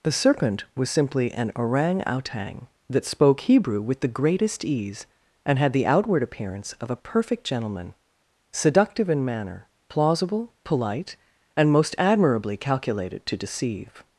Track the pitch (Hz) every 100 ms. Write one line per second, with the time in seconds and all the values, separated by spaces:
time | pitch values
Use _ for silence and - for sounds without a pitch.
0 | 160 - 262 285 120 98 - - 127 -
1 | 139 135 120 - 117 - 117 131 165 185
2 | - 131 - 117 98 - - _ - 127
3 | - - 143 135 - 262 165 104 107 135
4 | 135 117 147 185 214 - 160 131 101 101
5 | - _ _ _ - 135 143 131 98 156
6 | 226 165 120 - 98 98 - - 113 123
7 | - 226 226 233 - 127 110 95 90 -
8 | _ _ _ _ _ - 156 180 214 -
9 | 185 147 131 113 98 92 - _ _ 151
10 | 151 165 185 214 233 _ - 143 110 113
11 | 190 - _ _ _ - 151 151 156 -
12 | 185 214 165 117 104 101 135 135 127 101
13 | 92 98 - 101 98 - 127 98 - -
14 | _